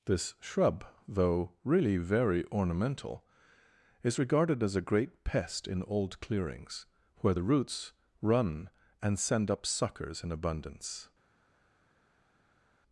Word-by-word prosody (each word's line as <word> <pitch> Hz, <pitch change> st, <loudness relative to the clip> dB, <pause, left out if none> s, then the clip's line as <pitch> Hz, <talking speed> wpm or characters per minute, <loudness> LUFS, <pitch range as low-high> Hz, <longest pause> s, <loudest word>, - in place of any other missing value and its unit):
This -, -, 0 dB
shrub, -, -, +2 dB, 0.2 s
though 90 Hz, -2 st, +2 dB
really 145 Hz, -, +4 dB
very 90 Hz, 0 st, +2 dB
ornamental, 100 Hz, +7 st, -1 dB, 0.8 s
is 120 Hz, +1 st, 0 dB
regarded 150 Hz, -2 st, +3 dB
as 100 Hz, -2 st, +1 dB
a 95 Hz, -, +1 dB
great 105 Hz, +4 st, 0 dB
pest -, -, -2 dB
in 95 Hz, -1 st, -3 dB
old 95 Hz, -2 st, -3 dB
clearings, 90 Hz, -, -5 dB, 0.3 s
where 95 Hz, -, +3 dB
the 90 Hz, -1 st, 0 dB
roots 135 Hz, +3 st, +1 dB, 0.3 s
run 100 Hz, -6 st, +2 dB, 0.3 s
and 100 Hz, -2 st, +1 dB
send 105 Hz, 0 st, +2 dB
up 100 Hz, -, -1 dB
suckers 80 Hz, -, -2 dB
in 85 Hz, -1 st, -5 dB
abundance. 80 Hz, -1 st, -6 dB
100 Hz, 115 wpm, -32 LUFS, 90-120 Hz, 0.8 s, really